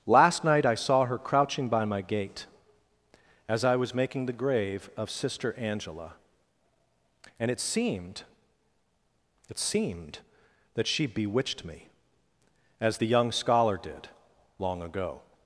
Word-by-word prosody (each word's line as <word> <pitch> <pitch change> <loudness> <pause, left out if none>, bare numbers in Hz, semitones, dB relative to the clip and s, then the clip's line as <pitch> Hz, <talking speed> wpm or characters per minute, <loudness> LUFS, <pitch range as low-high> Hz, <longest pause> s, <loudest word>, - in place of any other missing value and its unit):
last 170 0 +8
night 150 -3 +5
I 120 - +5
saw 130 +3 +3
her 125 -1 -3
crouching 140 -2 +1
by 115 -1 +2
my 100 -2 -2
gate 100 +1 -5 1.0
as 110 +2 -1
I 125 -1 +5
was 125 -1 -1
making 130 +1 -1
the 130 - -4
grave 100 -6 -2
of 110 -2 -5
Sister - - -3
Angela, 100 -8 -7 1.2
and 115 +1 0
it 125 - -5
seemed, 100 - -2 1.3
it - - -9
seemed, 85 - -2 0.5
that - - -2
she 155 - +2
bewitched 110 0 -2
me, - - -16 0.9
as 110 -1 +1
the 115 - 0
young 120 0 +4
scholar 120 -3 +3
did, - - -14 0.5
long 90 -2 -4
ago." 85 -1 -7
115 Hz, 130 wpm, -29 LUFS, 100-130 Hz, 1.3 s, last